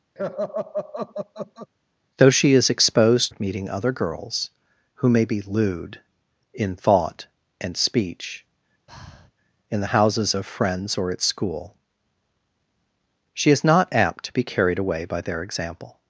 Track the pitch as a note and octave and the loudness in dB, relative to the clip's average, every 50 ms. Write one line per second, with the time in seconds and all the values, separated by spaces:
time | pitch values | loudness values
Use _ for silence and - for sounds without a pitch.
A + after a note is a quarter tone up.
0 | _ _ _ - G3 F3 - G3 G3+ - - G#3+ - - - G3 - - - A#3+ | _ _ _ -8 -8 -8 -6 -6 -8 -6 -6 -8 -10 -6 -8 -10 -10 -8 -10 -10
1 | G#3+ - _ G3+ G3 _ _ G#3+ - _ _ A#3 A3+ _ _ _ _ _ _ _ | -10 -10 _ -12 -12 _ _ -16 -16 _ _ -20 -20 _ _ _ _ _ _ _
2 | _ _ _ - C3 C3+ C3 - - C#3+ C3+ B2+ A#2 - B2 - - - _ B2 | _ _ _ 4 6 6 6 4 4 4 4 4 4 2 0 0 0 2 _ 4
3 | A2 A2+ A#2+ A#2+ - - - _ G2+ F#2+ F#2 G2+ G2 - F#2+ G2 G#2+ B2+ C3 - | 4 6 4 2 0 -4 -6 _ -6 -4 -4 -6 -8 -6 -8 -4 -4 -4 -2 -2
4 | G#2 E2+ D#2 D2+ - A#2 - - - - _ _ _ _ _ _ _ _ _ - | -4 -4 -4 -8 -10 -10 -8 -8 -8 -10 _ _ _ _ _ _ _ _ _ 0
5 | - B2+ A#2+ A2+ A2+ G#2+ A2+ G2+ G2 G2+ G2 A2 A2 G2 F2+ E2 E2+ F#2 G#2+ - | 2 4 4 4 2 2 -2 -6 -6 -2 0 0 0 0 -2 -4 -10 -12 -16 -20
6 | _ _ _ _ _ _ _ _ _ _ _ - G#2+ G2 F#2 - - A#2 G2+ F2+ | _ _ _ _ _ _ _ _ _ _ _ -4 -4 -4 -4 0 4 4 4 4
7 | E2 - - - - _ _ _ _ _ _ _ - F#2 E2 - - - - B2 | 4 0 -8 -12 -20 _ _ _ _ _ _ _ -10 -8 -4 -4 -4 0 0 -2
8 | G2+ F2 - _ - - - - _ _ _ _ _ _ _ _ _ _ - - | -2 -2 -8 _ -12 -14 -14 -16 _ _ _ _ _ _ _ _ _ _ -20 -20
9 | - - - - - _ _ _ _ _ _ _ _ _ A#2 G#2 G2 F#2 - A2 | -20 -20 -20 -20 -20 _ _ _ _ _ _ _ _ _ -4 -4 -2 2 4 4
10 | G#2 A2 G#2 A#2 G#2 F#2+ - G2 F#2 - - - A#2 F#2+ F2+ F#2 G2 G2+ - - | 4 4 2 0 -2 -2 -2 -4 -6 -8 -2 -2 0 0 0 -4 -6 -6 -4 -4
11 | F#2 F2+ F2+ - - - - - A2+ F#2 D#2+ D2+ E2+ G2+ _ _ _ _ _ _ | -2 -4 -2 -2 -4 -4 -2 -2 -4 -4 -4 -6 -10 -12 _ _ _ _ _ _
12 | _ _ _ _ _ _ _ _ _ _ _ _ _ _ _ _ _ _ _ _ | _ _ _ _ _ _ _ _ _ _ _ _ _ _ _ _ _ _ _ _
13 | _ _ _ _ _ _ _ - - - D3 B2+ - D#3+ D3+ - - _ - A#2 | _ _ _ _ _ _ _ 0 4 4 4 6 6 4 4 4 2 _ 2 2
14 | G2+ F2 - - - - _ B2 A#2+ - - - G2 F2+ F2 F#2 G2 F#2+ E2 D#2+ | 2 2 0 -6 -18 -6 _ -4 -4 -2 0 0 2 2 2 0 -2 -2 -4 -4
15 | E2+ - F#2 F2 F2 - F2 E2 F2+ G#2 - - E2+ E2 E2+ _ - E2 _ _ | -6 -6 -6 -6 -4 -4 -6 -6 -6 -8 -8 -8 -8 -8 -8 _ -16 -18 _ _
16 | _ | _